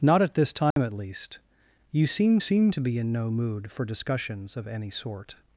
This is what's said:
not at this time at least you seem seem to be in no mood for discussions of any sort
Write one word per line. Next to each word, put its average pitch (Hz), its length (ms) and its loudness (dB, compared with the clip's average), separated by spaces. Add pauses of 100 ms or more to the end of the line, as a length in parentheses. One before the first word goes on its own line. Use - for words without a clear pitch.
not 165 200 6
at 175 100 0
this 151 180 2
time - 300 0
at 113 120 -2
least 98 440 -10 (540)
you 156 160 4
seem 220 320 4
seem 208 340 4
to 156 100 -2
be 123 160 0
in 117 160 0
no 113 180 -2
mood 110 400 -2
for 127 140 -6
discussions 107 720 -6
of 110 100 -8
any 110 220 -6
sort 101 480 -10 (200)